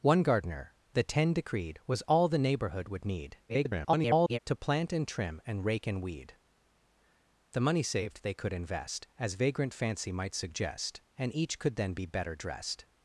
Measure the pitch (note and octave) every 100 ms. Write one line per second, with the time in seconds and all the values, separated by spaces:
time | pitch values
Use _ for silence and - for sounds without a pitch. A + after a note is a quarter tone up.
0 | C#3+ F3 D3 A2+ F2 D2 - _ _ -
1 | - D3 D#3+ E3 - G#2+ E2 D2+ - A#2
2 | - D#3+ F3 D#3 C3 C#3 G2+ F#2+ F2 F#2+
3 | G2 F2+ C#2+ - _ B2+ C#3 F#2 D2 E3
4 | B2+ D#3+ E3+ A#2+ - C#3 - D3 E3+ E3
5 | D3 - F2+ D#2+ - G2+ G2 A2 - F#2+
6 | F2+ D2+ C2 - _ _ _ _ _ _
7 | _ _ _ _ _ B2+ C3 E3 C3 -
8 | G2+ - G#2 F#2+ G2+ F2+ F2 E2+ B1+ -
9 | - - A#2 F#2+ C3 C#3 C3+ - A2+ G#2
10 | - F#2 F#2+ - F#2 - D#2+ - - -
11 | _ - B2+ D3+ E3 - D3 A2+ G2 F2+
12 | F2+ F#2+ E2+ D#2 F#2 A#1+ - - - _